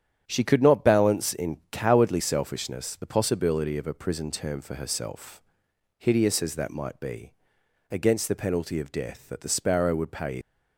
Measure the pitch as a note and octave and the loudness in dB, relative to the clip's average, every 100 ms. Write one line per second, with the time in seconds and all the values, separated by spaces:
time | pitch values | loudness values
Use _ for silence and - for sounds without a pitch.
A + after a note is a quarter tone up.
0 | _ _ _ - A#2+ C3+ C#3 C#3+ B2 G#2+ | _ _ _ -4 2 6 6 6 6 6
1 | G#2 G#2 - - E2+ D#2 _ - A2 A#2+ | 6 2 -2 -4 -6 -6 _ -4 4 6
2 | A2+ F2+ - D2+ C#2 C2+ - B1+ - - | 4 2 0 -2 -4 -8 -8 -10 -10 -12
3 | - A2 A2 G#2 F2 D#2 D2+ D2 D2+ D2+ | -2 -2 0 0 0 0 -2 -4 -6 -8
4 | - D#2+ D#2 - D2+ C#2+ - C#2 C#2 - | -6 -6 -6 -8 -8 -8 -10 -12 -8 -8
5 | A1 G1+ - - _ _ _ _ _ _ | -8 -12 -18 -20 _ _ _ _ _ _
6 | - A#2 G#2+ - E2 D#2 C#2+ D2+ C#2 - | 2 4 4 2 -4 -4 -6 -6 -10 -8
7 | C2+ A1+ A#1+ _ _ _ _ _ _ G2 | -10 -10 -14 _ _ _ _ _ _ 0
8 | A2 A2+ - G2 G2 F2 E2 E2 C#2+ - | 2 2 -2 -2 0 -2 -2 -6 -4 -6
9 | A#1+ - - - - - F#2+ F2+ F2 D#2+ | -8 -12 -14 -12 -4 -2 0 2 2 0
10 | D#2+ - D2+ B1+ - _ _ | -4 -6 -8 -8 -12 _ _